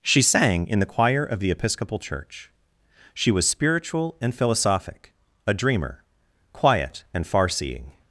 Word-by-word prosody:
She 140 - +5
sang 85 -8 +4
in 105 - 0
the 95 - +2
choir 120 +8 +2
of 115 -7 -5
the 95 -2 -1
Episcopal 90 - -3
Church. - - -11 0.6
She - - +2
was 90 -2 +2
spiritual 165 +1 0
and 120 +2 -2
philosophic, 115 -6 -1 0.3
a 105 - +2
dreamer, 100 - -2 0.5
quiet - - +1
and - - -4
far - - +2
seeing. 65 0 -5
115 Hz, 150 wpm, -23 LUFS, 95-135 Hz, 0.6 s, She